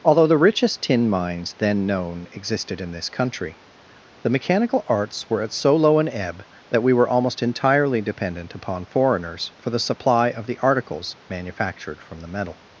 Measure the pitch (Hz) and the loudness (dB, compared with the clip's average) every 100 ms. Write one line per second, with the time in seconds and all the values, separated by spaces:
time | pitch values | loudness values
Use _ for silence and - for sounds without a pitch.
0 | 165 156 156 156 175 - 240 - - 123 | 6 6 6 6 6 4 0 -2 0 2
1 | 117 95 87 87 87 - 104 101 98 95 | 4 2 0 -4 -8 -2 0 2 0 -2
2 | 87 87 87 - 98 110 - 90 90 85 | -4 -8 -12 -12 -6 -6 -6 -8 -8 -8
3 | - - 127 - 85 - - - - - | -10 -4 -6 -4 -10 -12 -20 -20 -20 -20
4 | - - 117 127 - 190 233 269 - 107 | -20 -6 -2 -2 0 0 2 -2 0 0
5 | 107 - - 107 107 - 139 160 156 156 | 0 -8 -4 -4 -4 0 2 4 4 4
6 | 156 117 90 87 - - - 117 127 123 | 0 -4 -6 -8 -18 -20 -2 2 4 4
7 | 123 123 123 - 120 117 135 143 143 120 | 4 2 0 -2 -4 0 2 4 2 0
8 | 107 - 98 87 85 92 - 92 - 131 | -4 -4 -6 -6 -12 -12 -8 -8 -4 0
9 | 131 98 85 85 - - 123 113 - 123 | 2 2 -4 -10 -12 -8 -4 -4 -4 -2
10 | 135 117 120 117 113 113 131 131 - 78 | 2 2 2 -2 -8 -2 0 0 -2 -10
11 | 87 - - 92 90 - 98 - - 76 | -10 -16 -12 -10 -10 -6 -6 -6 -14 -14
12 | - 82 85 98 92 80 - - | -16 -16 -10 -8 -8 -10 -20 -20